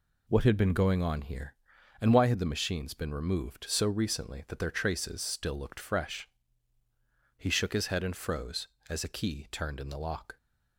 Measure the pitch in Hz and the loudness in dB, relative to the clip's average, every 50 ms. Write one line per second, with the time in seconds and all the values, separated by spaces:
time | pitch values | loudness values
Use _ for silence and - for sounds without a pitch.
0 | _ _ _ _ _ - 110 104 - 123 110 101 104 92 87 90 95 95 95 90 | _ _ _ _ _ 4 4 6 6 6 6 6 4 4 6 4 4 4 4 4
1 | 87 85 78 76 71 71 69 65 69 73 _ _ _ _ - - - - _ - | 2 0 0 -2 -4 -6 -8 -8 -8 -10 _ _ _ _ -20 -20 -20 -20 _ 2
2 | 107 110 117 123 123 123 120 98 92 80 73 - - - 95 80 71 - - - | 4 8 8 8 8 6 4 2 0 -2 -2 -2 -2 -2 -2 -4 -4 -8 -6 -6
3 | 82 73 73 71 78 90 95 85 65 - - - - - - - 104 104 101 104 | -6 -4 -4 -2 0 0 0 0 -2 -4 -10 -14 -6 -2 0 2 2 2 2 0
4 | 110 101 - - - - 64 71 - - - - 92 80 - - - 107 90 - | 0 0 -2 -4 -6 -10 -10 -12 -10 -12 -6 -4 -4 -4 -2 0 0 0 0 0
5 | - - - - - - - - - 85 69 71 69 - - - - - 104 95 | -4 -6 -6 -6 -6 -6 -6 -4 -4 -6 -4 -6 -8 -10 -12 -16 -6 -2 -2 -2
6 | 78 - - - - _ _ _ _ _ _ _ _ _ _ _ _ _ _ _ | -2 -4 -10 -12 -12 _ _ _ _ _ _ _ _ _ _ _ _ _ _ _
7 | _ _ _ _ _ _ _ _ - 95 - - 104 - - 104 98 - 95 90 | _ _ _ _ _ _ _ _ -2 0 2 2 0 2 0 -2 0 0 -2 0
8 | 90 92 90 - - - 85 69 60 62 - - - _ _ _ _ - 80 78 | 0 -2 -4 -4 -4 -4 -4 -4 -4 -6 -8 -8 -10 _ _ _ _ -6 -6 -6
9 | - 80 - - - 95 73 71 76 - - - 82 76 73 67 69 69 69 71 | -6 -6 -6 -4 -2 -2 -2 -4 -10 -12 -8 -6 -6 -6 -6 -6 -8 -8 -6 -6
10 | 78 80 78 - - - - _ _ _ _ _ _ _ _ | -4 -4 -6 -6 -10 -16 -20 _ _ _ _ _ _ _ _